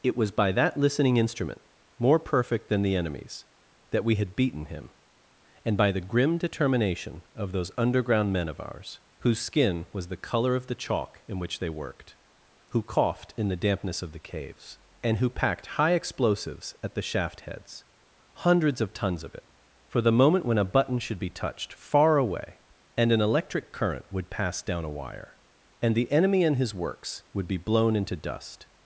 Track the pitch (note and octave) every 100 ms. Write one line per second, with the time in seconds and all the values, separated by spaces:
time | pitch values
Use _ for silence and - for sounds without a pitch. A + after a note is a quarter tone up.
0 | C3 A#2 G#2+ - G2+ G2 D3+ D3 C#3+ -
1 | C3+ B2 A2 - D#2+ G#1 _ _ _ -
2 | A#2+ D#3 - C3+ B2 A2 - G2+ G2+ F#2
3 | E2+ C#2+ - - - _ _ _ _ C3+
4 | A2+ G#2 F#2+ F#2+ B2+ D2+ D2 D2+ - _
5 | _ _ _ _ _ _ A#2 G2+ G#2 F#2
6 | F#2 A#2 C#3+ E3+ E3 - C3+ B2+ G#2 E2+
7 | - D2+ - - G2 F#2 F2+ - A#2+ B2+
8 | B2 A2 G#2 F#2 E2 D#2 - - - -
9 | _ _ B2 A2 - D#3 A#2 E2+ E2+ G2+
10 | F2 F#2 - A#2 B2+ B2+ B2+ B2 - F#2+
11 | C2 - - F#2+ F2 - E2+ D2+ C2+ -
12 | - - _ _ _ _ _ A#2+ - -
13 | G#2+ - - - G#2 F2 G2+ F#2+ F#2+ -
14 | E2+ D#2 - D#2+ C2+ - - - _ _
15 | A#2 A2 B2 - A#2+ F2+ - - D#3 F3
16 | - - A#2+ G2+ - C#2+ - - G2+ -
17 | - G2+ E2+ - - - - - _ _
18 | _ _ _ - F3 F3 D3+ B2+ G#2 -
19 | G#2 E2+ D#2 - _ _ _ _ _ B2
20 | A2+ A2+ C#3 F3+ A#2 A2 F#2+ C3 C3+ B2
21 | - F#2+ F2+ - D2+ - - - - D3
22 | D#3 D3+ A#2+ D#2+ - - _ _ _ -
23 | A#2 A2+ G#2+ C3+ - D#3+ - - G#2 C#2
24 | - F#2+ F2 - F#2+ - - F2 D#2+ D2
25 | C2 G1+ - - _ _ _ _ A#2 A2+
26 | B2 D3 F#3+ G3 E3 C3 B2 G2 E2 -
27 | - - _ G2+ F2 F#2 G#2+ A2 A2+ G#2+
28 | G2 E2+ D2+ A#1 - - - _